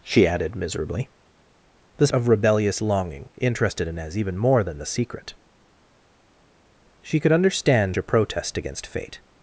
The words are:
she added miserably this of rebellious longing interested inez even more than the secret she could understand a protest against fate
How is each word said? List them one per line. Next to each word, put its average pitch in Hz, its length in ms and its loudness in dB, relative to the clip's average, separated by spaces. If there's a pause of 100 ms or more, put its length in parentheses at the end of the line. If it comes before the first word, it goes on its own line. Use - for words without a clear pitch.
she 101 260 4
added 82 280 -4
miserably 82 560 -6 (840)
this 143 140 2
of 120 180 0
rebellious 107 540 4
longing 92 560 -4
interested 110 500 -2
inez 82 300 -8
even 95 200 -4
more 120 260 4
than 80 140 -6
the 73 80 -10
secret - 500 -6 (1700)
she 156 200 -2
could 156 120 4
understand 139 640 2
a 95 60 -2
protest - 540 -2
against - 300 -8
fate - 340 -10 (220)